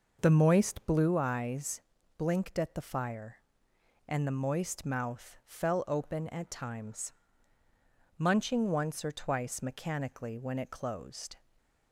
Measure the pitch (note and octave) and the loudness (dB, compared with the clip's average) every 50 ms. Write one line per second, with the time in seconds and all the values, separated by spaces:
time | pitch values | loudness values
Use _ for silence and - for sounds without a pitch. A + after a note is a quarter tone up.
0 | _ _ _ _ - E3 D#3 D#3 D#3 D#3+ E3+ G3 G#3 - - - _ - D#3+ D#3 | _ _ _ _ 6 8 8 10 8 8 8 6 6 4 -2 -6 _ 2 4 4
1 | D#3 E3 F3+ E3 C#3 B2+ B2 B2 A#2+ A#2+ B2+ C#3 C#3+ - - - _ _ _ _ | 4 4 4 2 2 2 0 0 -2 -2 -4 -4 -6 -6 -8 -8 _ _ _ _
2 | _ _ _ - D#3 E3 E3+ F#3 F#3+ - - F3 D#3+ - _ E3 - - - C3+ | _ _ _ -4 0 0 0 0 -2 -2 -2 -2 -2 -2 _ -10 -10 -4 -4 -4
3 | B2 A#2+ A#2 A2 G#2+ A2+ - _ _ _ _ _ _ _ _ _ _ _ _ _ | -4 -4 -6 -8 -10 -14 -16 _ _ _ _ _ _ _ _ _ _ _ _ _
4 | _ - D3+ D3 D3 C#3 C3+ C3+ C3+ C3+ C#3+ E3+ F#3 - - - - C#3+ C3 B2+ | _ -4 -2 0 0 0 0 0 0 0 0 0 -2 -4 -8 -6 -4 -4 -2 -2
5 | B2 A#2+ B2 - - - - - _ _ - - - E3 F3 F#3 - - D3 D3 | -2 -4 -6 -8 -14 -20 -20 -20 _ _ -8 -2 0 2 2 0 0 0 -2 -2
6 | D3 - D#3+ D#3 D#3+ - - E3+ E3+ - - - B2+ A#2+ A#2 A2+ A2 G#2+ G#2+ - | -2 -4 -4 -4 -4 -4 -6 -8 -8 -8 -8 -8 -6 -6 -6 -6 -8 -10 -10 -10
7 | - - _ _ _ _ _ _ _ _ _ _ _ _ _ _ _ _ _ _ | -12 -12 _ _ _ _ _ _ _ _ _ _ _ _ _ _ _ _ _ _
8 | _ _ _ - D#3 F3 G3 G#3+ - - B3 A#3+ A3+ G3+ E3 D3 D3+ D#3 D#3 - | _ _ _ 0 2 4 4 2 2 2 0 0 2 2 2 0 0 -2 -4 -4
9 | - D3+ D3 - - - C#3 B2+ B2 B2 - - C3 C3 - - - E3+ D#3 D3 | -6 -6 -6 -4 -2 -2 0 0 -2 -4 -6 -6 -6 -6 -8 -6 -6 -4 -4 -2
10 | C#3 B2 _ - B2 A#2 A2+ A#2 C3 B2+ C3 C3 B2+ - - - - B2 A2 F2+ | -4 -6 _ -8 -8 -8 -8 -6 -6 -4 -4 -4 -4 -6 -8 -6 -6 -6 -6 -6
11 | C2 C2+ - - - - - - _ _ _ _ _ _ _ _ _ _ | -10 -14 -14 -14 -14 -14 -14 -18 _ _ _ _ _ _ _ _ _ _